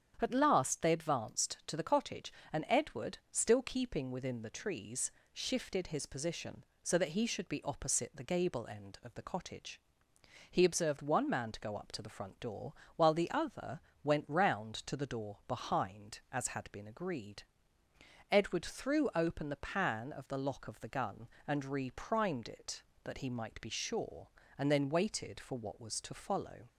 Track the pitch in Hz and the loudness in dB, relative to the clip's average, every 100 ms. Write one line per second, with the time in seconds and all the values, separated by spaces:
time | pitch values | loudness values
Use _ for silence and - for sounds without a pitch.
0 | _ - 233 254 294 180 131 - 165 165 | _ -2 0 4 8 6 4 2 4 4
1 | 160 135 113 - - - - 156 - 285 | 4 0 0 -2 -2 -4 -6 -6 2 2
2 | - - - - - 180 - 262 302 - | 2 -10 -12 -16 -4 -4 4 4 4 -6
3 | 131 - _ - - 262 - - - 156 | -6 -8 _ -2 4 4 4 -4 -2 -4
4 | 131 127 131 120 110 - 214 143 98 123 | -4 -4 -4 -4 -8 -6 -6 -6 -6 -4
5 | - _ _ - - 254 - 190 180 147 | -6 _ _ -8 -2 -2 -2 -4 -2 -6
6 | - 135 165 - - 104 - _ - 175 | -6 -4 -4 -4 -10 -14 -20 _ 2 4
7 | 165 170 226 - 190 147 - 131 175 - | 4 2 0 -2 -4 -4 -4 -4 0 0
8 | 117 - 123 180 180 131 113 107 98 - | -2 -8 -2 2 2 0 -6 -10 -12 -14
9 | 120 - - 185 - 98 - - _ _ | -14 -12 -6 -6 -6 -12 -14 -16 _ _
10 | _ _ - - - - 180 - 160 139 | _ _ -20 -20 0 6 8 8 2 0
11 | 143 170 285 156 117 - 110 104 - - | 2 4 4 0 -2 -6 -6 -6 -8 -12
12 | 107 - 98 - 120 98 120 - - - | -12 -10 -10 -6 -8 -6 -8 -12 -16 6
13 | 160 160 170 277 320 - - - - _ | 6 8 2 0 -2 -6 -10 -10 -14 _
14 | 143 151 143 156 196 107 110 107 - 135 | 2 2 4 4 4 4 -4 -10 -6 -4
15 | 139 117 104 101 - 123 - 175 104 104 | -4 -4 -6 -10 -6 -6 0 0 0 -6
16 | 104 - _ 131 - 113 - 104 104 123 | -16 -18 _ -4 -4 -6 -8 -12 -12 -6
17 | 185 160 101 101 - _ _ _ _ _ | -4 -4 -6 -16 -20 _ _ _ _ _
18 | - - - 202 196 180 - - 262 302 | -20 -20 6 6 6 -2 -2 -6 2 4
19 | 269 170 170 - 147 143 - 202 170 110 | 4 4 2 0 -6 -4 -4 0 2 0
20 | 127 147 - 135 139 - - 110 117 139 | -4 -10 -6 -2 -2 -4 -10 -10 -6 -2
21 | 110 107 117 - - 147 135 139 131 - | -2 -4 -16 -14 -2 -2 0 -2 -2 -6
22 | - 220 208 131 110 - - - _ _ | -2 2 2 0 -6 -10 -10 -10 _ _
23 | - 123 135 120 110 - 113 - - - | -10 -4 -4 -4 -6 -8 -6 -4 -2 -2
24 | - - - _ - - 143 143 139 165 | -4 -10 -16 _ -20 -2 2 4 4 2
25 | 208 - 104 101 - 131 104 - 113 - | 2 -2 -8 -12 -8 -6 -6 -10 -8 -8
26 | - 131 - 190 90 92 117 | -8 -12 -4 -2 -2 -12 -18